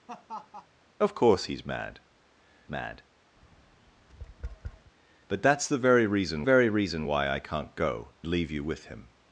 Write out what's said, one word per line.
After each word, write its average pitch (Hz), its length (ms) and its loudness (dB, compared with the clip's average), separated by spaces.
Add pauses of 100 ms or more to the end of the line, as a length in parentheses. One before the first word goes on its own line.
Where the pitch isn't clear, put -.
(960)
Of 208 160 0
course 110 320 4
he's 65 200 -10
mad 57 340 -8 (720)
mad; 58 320 -8 (2250)
but 98 160 -4
that's 143 240 4
the 143 100 0
very 123 300 4
reason 85 380 0
very 127 300 4
reason 85 360 -2
why 71 240 0
I 71 100 -2
can't 73 360 -6
go 64 360 -4 (140)
leave 85 240 -2
you 73 140 -6
with 76 220 -6
him." 55 240 -18 (240)